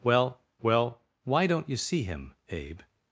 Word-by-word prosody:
"Well 125 +1 +4 0.2
well, 120 +1 +3 0.2
why 155 +8 +4
don't 165 -4 0
you 130 - -2
see 170 +4 0
him, 75 - -8
Abe?" 75 +4 -9
120 Hz, 155 wpm, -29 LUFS, 115-135 Hz, 0.2 s, Well